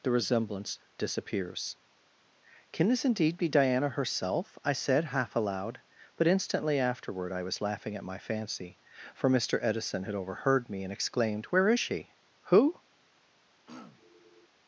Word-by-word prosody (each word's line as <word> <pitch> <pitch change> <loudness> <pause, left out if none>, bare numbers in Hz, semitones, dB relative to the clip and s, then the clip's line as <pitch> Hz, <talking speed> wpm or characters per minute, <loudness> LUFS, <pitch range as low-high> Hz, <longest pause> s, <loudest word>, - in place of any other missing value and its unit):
The 130 - +1
Resemblance 115 -4 0 0.2
Disappears. 95 -3 -4 0.9
"Can - - +2
this 250 +3 +2
indeed 175 - +3
be 175 - +1
Diana 140 -2 +4
herself?" 135 - -2
I 145 - +3
said 140 +3 +2
half 135 -5 -2
aloud, 105 +1 -2 0.3
but 165 - +2
instantly 165 -5 +2
afterward 115 -8 -2
I 90 -1 -4
was 90 - -4
laughing 105 0 -4
at - - -8
my 95 0 -8
fancy, 105 -4 -6 0.3
for 135 - +1
Mister 130 -2 +2
Edison 110 -4 -1
had 105 +1 -5
overheard 120 +7 0
me 95 -2 -6
and 95 - -6
exclaimed, 110 0 -1
"Where 185 +2 +4
is 235 +2 +5
she?" - - -3 0.4
"Who?" 305 +6 +6
120 Hz, 140 wpm, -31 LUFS, 100-145 Hz, 0.9 s, Who